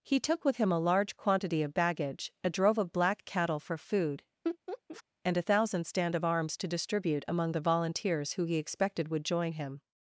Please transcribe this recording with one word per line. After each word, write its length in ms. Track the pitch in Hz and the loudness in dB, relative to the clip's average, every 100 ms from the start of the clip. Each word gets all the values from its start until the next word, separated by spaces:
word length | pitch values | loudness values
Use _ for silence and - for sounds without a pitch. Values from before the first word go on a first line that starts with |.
He 160 | - 269 | 0 0
took 240 | - 320 | 2 2
with 140 | 285 247 | 2 2
him 140 | 202 | 2
a 80 | 170 | 4
large 360 | 170 190 202 | 4 2 0
quantity 460 | - 208 190 180 160 | -2 0 2 2 0
of 140 | 147 | 0
baggage, 580 | 165 175 165 143 - - _ | 0 0 0 -4 -4 -12 _
a 60 | 180 | -4
drove 300 | 165 196 220 | 4 4 4
of 120 | 180 | 0
black 320 | 175 175 208 | 2 2 0
cattle 340 | - 190 170 151 | -4 -2 0 -2
for 180 | - 160 | -4 -8
food, 460 | - 202 160 143 _ _ 330 349 - 427 _ 320 _ _ 185 | -2 0 0 -2 _ _ -4 -4 -10 -12 _ -20 _ _ -2
and 100 | 175 | -2
a 60 | |
thousand 480 | 170 208 226 180 165 | 2 2 2 -2 -2
stand 260 | - 175 | -2 -2
of 100 | 170 | 0
arms 320 | 165 165 160 - | 0 0 -2 -4
to 100 | 175 | -4
distribute 580 | 165 - 208 175 143 - | -4 -2 -2 0 -2 0
among 260 | 170 165 | -2 0
the 80 | 160 | 0
volunteers 720 | 165 165 165 - 196 156 147 | 0 2 0 -2 -2 -2 -2
who 120 | - | -4
he 120 | 170 160 | -2 -2
expected 500 | 151 - 196 - 156 | -4 -4 -4 -2 -4
would 180 | 160 | -4
join 280 | 151 170 170 | -2 -2 -2
him. 280 | 156 139 139 _ _ | -4 -8 -10 _ _